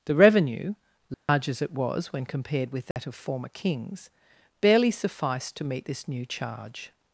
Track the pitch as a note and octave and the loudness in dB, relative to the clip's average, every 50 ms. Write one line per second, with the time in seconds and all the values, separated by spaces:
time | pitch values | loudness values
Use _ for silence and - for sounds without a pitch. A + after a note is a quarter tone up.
0 | _ - D3 D3 G3 G#3+ G#3+ G#3 E3 C3 A2+ - - F#3 G#3 _ _ _ _ _ | _ 0 8 10 10 10 10 6 2 2 -2 -4 -6 -6 -8 _ _ _ _ _
1 | _ _ C3 _ _ - D3 C#3+ C3 - B2+ - D3 - E3 C3+ C3 - - - | _ _ -14 _ _ 2 2 2 2 -2 -2 -2 -4 -4 -2 -2 -2 -2 -2 -4
2 | E3+ - - C#3 C3 - - C#3 B2+ - D3+ C#3 B2+ A#2+ C3+ C3 - - - - | -4 -4 -6 -8 -6 -4 -6 -6 -4 -2 -2 -2 -2 -2 -6 -10 -8 -8 -10 -8
3 | - C3+ A#2 - - - C3+ B2+ B2+ - _ - - F#3+ D#3 A#2+ A2+ - G3 - | -8 -10 -12 -10 -8 -6 -6 -6 -8 -10 _ -6 -4 -4 -4 -4 -6 -10 -12 -14
4 | - - _ _ _ _ _ _ _ _ _ _ - G#3 G#3+ A#3+ A#3+ A#3+ A3+ - | -16 -20 _ _ _ _ _ _ _ _ _ _ 4 6 6 6 6 2 0 0
5 | - F#3+ - - D#3 C3+ B2+ C3 - - - - D3+ C#3 C3 B2+ - - C3+ - | -4 -6 -4 -2 -2 -2 -2 -4 -6 -10 -10 -8 -6 -6 -6 -6 -6 -8 -8 -8
6 | - - C3+ B2 B2 - - - C3 A#2 A2+ A2+ G#2+ A2 A#2 - - - _ _ | -6 -6 -6 -6 -6 -8 -6 -8 -6 -8 -8 -10 -14 -14 -14 -16 -18 -18 _ _
7 | _ _ | _ _